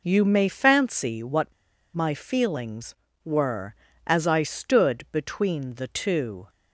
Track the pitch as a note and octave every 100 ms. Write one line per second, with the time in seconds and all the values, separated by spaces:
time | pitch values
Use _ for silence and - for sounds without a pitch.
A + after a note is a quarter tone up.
0 | F3 G3 G3+ G3+ G3 - C4+ C#4 C4 -
1 | B2+ A2+ A#2 D3+ D3 _ _ _ _ E3+
2 | D#3+ D3 - B3+ A#3 C#3+ A#2 A2 A#2 _
3 | _ _ E3 D3+ C3+ A2 G2 - _ _
4 | - E3 E3 D#3+ D3+ - - B3+ D#3 A#2
5 | - D#3 - - G3+ D#3+ B2+ B2 C3 -
6 | G3+ E3+ A#2+ F#2+ G2+ _ _